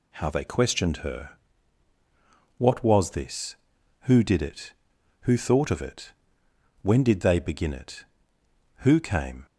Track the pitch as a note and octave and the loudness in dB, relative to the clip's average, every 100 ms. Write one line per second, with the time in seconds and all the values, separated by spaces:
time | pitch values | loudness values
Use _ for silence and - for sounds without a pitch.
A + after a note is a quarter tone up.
0 | _ - D#2 C#2+ C#2 - B2 - F2 D2 | _ -8 -4 -4 -4 -2 -2 0 -2 -4
1 | D2 B1 - _ _ _ _ _ _ _ | -8 -10 -14 _ _ _ _ _ _ _
2 | _ _ _ _ _ _ A#2+ B2+ A2+ G#2 | _ _ _ _ _ _ 0 2 4 4
3 | E2+ C#2+ C2 - - - _ _ _ _ | 2 -6 -10 -12 -12 -16 _ _ _ _
4 | - B2+ G#2 F2+ C#2+ - - _ _ _ | 2 2 4 0 -2 -10 -20 _ _ _
5 | _ _ - A#2+ - B2+ D3+ D#2 C#2 - | _ _ -2 -2 2 0 0 -4 -6 -14
6 | - _ _ _ _ _ _ _ F#2 A#2 | -20 _ _ _ _ _ _ _ 2 4
7 | B2 F#2+ G2 F2 D#2+ D#2 D#2+ C2 - - | 4 2 2 2 -2 -4 -6 -6 -14 -20
8 | _ _ _ _ _ _ _ _ B2+ D#3+ | _ _ _ _ _ _ _ _ 2 2
9 | - F#2+ C2+ B1 - | 2 -4 -4 -12 -20